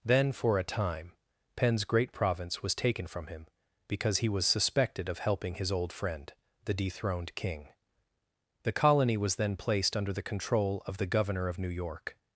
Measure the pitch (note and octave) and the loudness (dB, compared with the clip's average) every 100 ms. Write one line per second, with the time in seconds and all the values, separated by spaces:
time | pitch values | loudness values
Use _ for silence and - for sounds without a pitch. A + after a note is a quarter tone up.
0 | A2 C3 C#3 B2+ A#2+ G2 F2+ - F#2+ D#2+ | 4 4 4 2 2 2 0 -2 -2 -2
1 | F2 _ _ _ _ - A#2+ A2+ G2+ A2+ | -10 _ _ _ _ 0 2 2 2 2
2 | B2 - G2+ F2 F2 - G2 - B2+ A2+ | 2 0 0 0 -4 -6 -4 0 0 0
3 | F2+ F2 D#2 D#2+ D#2+ _ _ _ - G2+ | -6 -8 -8 -12 -14 _ _ _ -6 -2
4 | A2+ G2 A2+ G2 - G#2 - - B2+ - | 0 2 2 2 0 2 2 2 0 -2
5 | F2+ F2 - G2+ F#2 F2 F#2 F#2+ F2 - | -6 -2 0 0 -2 -4 -2 0 -2 -2
6 | F#2+ D#2 D2 - _ _ - G2 F#2+ - | -4 -4 -10 -20 _ _ -4 -2 -2 -2
7 | G#2 F2+ E2+ - G2 D#2 C#2+ _ _ _ | -2 -2 -4 -4 -4 -4 -12 _ _ _
8 | _ _ _ _ _ _ - - D3+ D3 | _ _ _ _ _ _ -2 4 6 6
9 | B2 G#2+ G2+ - G#2 F#2+ - G#2 F#2+ G#2+ | 4 4 0 2 0 0 0 0 2 0
10 | G2+ G2 - G2+ - A2+ G2+ G2 - G2 | -2 -4 -4 -6 0 0 2 -2 -6 -4
11 | F#2+ G#2+ G2+ F#2+ F#2 F2 F#2 F2 E2+ D#2+ | 0 2 2 0 -2 -2 -4 -2 -6 -8
12 | - - _ | -12 -16 _